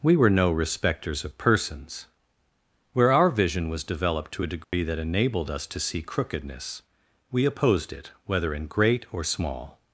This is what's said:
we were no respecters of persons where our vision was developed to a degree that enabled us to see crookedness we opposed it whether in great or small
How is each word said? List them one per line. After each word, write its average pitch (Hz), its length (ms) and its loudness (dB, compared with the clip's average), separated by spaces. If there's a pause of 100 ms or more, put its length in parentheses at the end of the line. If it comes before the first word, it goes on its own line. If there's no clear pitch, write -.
we 160 120 6
were 123 160 6
no 92 200 6
respecters 80 720 -2
of - 140 -12
persons 80 680 0 (880)
where 123 180 6
our 160 180 6
vision 90 400 0
was 80 140 -6
developed 82 500 -4
to - 100 -4
a - 60 -2
degree 82 360 -6
that 80 140 -2
enabled 85 520 -2
us 71 180 -6
to - 120 -8
see - 220 -6
crookedness - 800 -8 (500)
we 123 120 0
opposed 117 480 2
it - 200 -14 (140)
whether 85 280 -2
in 76 140 -6
great 113 440 2
or 85 140 -6
small 69 540 -6 (140)